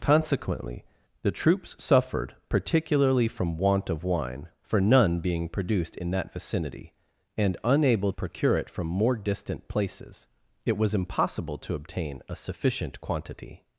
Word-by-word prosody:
Consequently 150 - +1 0.4
the - - +2
troops 180 +4 +1
suffered, 130 - +2
particularly 140 -6 +3
from 85 -7 -3
want 100 +1 +2
of 80 0 -2
wine, 75 -4 -2
for 105 - +1
none 100 -5 +6
being 85 -1 -1
produced 90 -1 -2
in 85 - -5
that 95 0 -2
vicinity, - - -4 0.4
and 100 -4 +1
unable 120 -6 +4
procure 95 - 0
it - - -3
from 85 - -5
more 105 +9 +2
distant 100 -3 -4
places, 100 -3 -4 0.4
it 110 - +1
was 110 -1 +2
impossible 95 -1 -1
to - - -4
obtain 75 -2 -6
a - - -7
sufficient - - -2
quantity. - - -7
100 Hz, 140 wpm, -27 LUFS, 85-120 Hz, 0.4 s, none